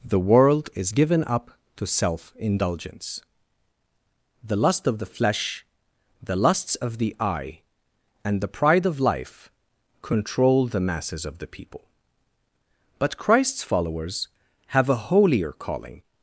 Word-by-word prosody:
The 110 -6 +1
world 130 +10 +6
is 95 +2 -3
given 155 +7 +3
up 120 0 -3 0.3
to - - -5
self 80 -1 -1
indulgence. 100 -6 -4 1.2
"The 110 -2 -3
lust 160 - +2
of 115 -5 +1
the 110 - -6
flesh, - - -2 0.6
the - - -5
lusts - - +2
of 120 -2 -6
the 115 -3 -2
eye, - - -4 0.6
and 100 -1 -2
the 100 - -2
pride 150 - +3
of 170 -7 -1
life," 70 - -2 0.5
control 130 +4 +2
the 105 -5 -3
masses 90 -4 -4
of - - -10
the - - -10
people. - - -18 1.1
But 145 +1 -2
Christ's 265 +5 +3
followers 80 +1 -3 0.4
have 135 0 +2
a 135 - +5
holier 125 - +3
calling. - - -10
115 Hz, 135 wpm, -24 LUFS, 95-145 Hz, 1.2 s, world